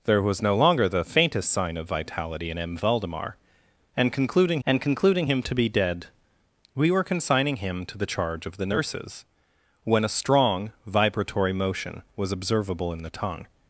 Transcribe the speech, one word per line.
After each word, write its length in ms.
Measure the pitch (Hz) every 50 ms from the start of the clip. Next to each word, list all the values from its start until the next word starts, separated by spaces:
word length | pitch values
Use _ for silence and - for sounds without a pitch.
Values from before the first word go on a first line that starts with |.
| _
There 160 | - 107 104
was 200 | 98 104 98 -
no 140 | 107 104 101
longer 340 | 107 139 170 175 135 107 92
the 160 | 90 90 -
faintest 460 | - - 156 170 160 - 104 92 -
sign 260 | - 101 92 85 82
of 100 | 80 82
vitality 640 | 85 85 78 78 - - - 80 82 82 78 85 82
in 80 | 80
M. 180 | 85 85 85 87
Valdemar; 640 | 82 104 107 120 117 101 87 82 78 - - - _ _ _ _ _ _ _ _ _ _ _ _
and 160 | - 123 123
concluding 500 | - 135 135 123 - 180 185 170 170 147 -
and 160 | - 131 127
concluding 480 | - 143 135 - - 196 190 180 165
him 140 | 143 139 127 120
to 100 | - 131
be 140 | 127 120 110
dead, 400 | 107 110 95 90 87 87 - - _ _ _ _ _ _ _ _ _ _ _ _ _
we 160 | 131 151 165
were 140 | 180 190 180
consigning 540 | - 185 170 - - 139 131 139 147 143 98
him 280 | 98 95 90 90 90
to 120 | - - 101
the 80 | 101
charge 400 | - - - 87 82 82 80 -
of 120 | 98 - -
the 80 | 95
nurses, 600 | 95 104 143 147 - - - - - - - - _ _ _ _ _ _ _ _ _ _ _ _
when 200 | 110 113 110 107
a 60 | 107
strong 600 | - - - - 135 139 135 113 95 92 104 110 - _ _
vibratory 680 | - 95 104 107 107 - 110 101 - - 104 95 92
motion 500 | 95 95 95 95 95 - - - 82 - - _ _
was 160 | - 101 92
observable 600 | 98 92 92 - 113 110 101 95 92 82 90 85
in 120 | 85 82 82
the 100 | 82 -
tongue. 320 | - - 98 82 - - - _ _ _